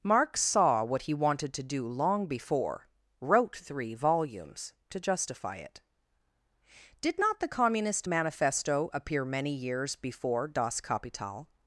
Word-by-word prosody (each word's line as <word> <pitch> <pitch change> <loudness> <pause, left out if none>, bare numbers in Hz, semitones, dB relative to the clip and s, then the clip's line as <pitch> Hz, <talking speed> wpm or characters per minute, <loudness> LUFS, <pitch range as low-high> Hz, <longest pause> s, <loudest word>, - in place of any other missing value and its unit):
Marx 235 +9 +4
saw 190 - +6
what 130 +4 -2
he 155 - -2
wanted 150 -1 +1
to - - -4
do 130 -2 -4
long 180 - +1
before 130 -9 -3 0.3
wrote 210 - +4
three 135 -9 -7
volumes 150 - -1 0.2
to 195 - -7
justify 180 - -2
it. - - -15 1.2
Did 330 +4 -1
not 425 +1 +3
the 350 - -1
Communist 220 - +2
Manifesto 160 -3 +1
appear 145 -1 -2
many 135 +2 -2
years 130 0 -3
before 125 0 -3
"Das 120 -6 -1
Kapital"? 110 +4 -6
145 Hz, 135 wpm, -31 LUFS, 130-190 Hz, 1.2 s, saw